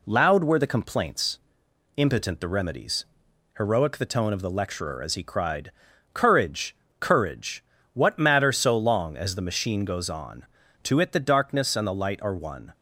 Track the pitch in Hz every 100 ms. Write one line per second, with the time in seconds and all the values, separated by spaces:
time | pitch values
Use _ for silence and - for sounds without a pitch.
0 | - 113 160 196 156 160 139 120 - 127
1 | 80 - - - _ _ _ _ _ -
2 | 143 120 98 80 87 98 90 65 53 -
3 | - _ _ _ _ - 104 113 147 -
4 | 120 123 107 98 92 95 98 - 78 64
5 | 76 - 87 101 85 76 71 _ _ _
6 | _ - 240 175 87 67 - _ _ _
7 | - 165 92 60 - - _ _ _ 123
8 | 123 - 151 143 139 123 131 113 113 107
9 | 82 67 92 92 90 - 120 104 98 90
10 | 87 80 64 58 - _ _ _ - 139
11 | 175 170 135 139 135 139 131 110 104 98
12 | 98 101 107 92 78 67 55 -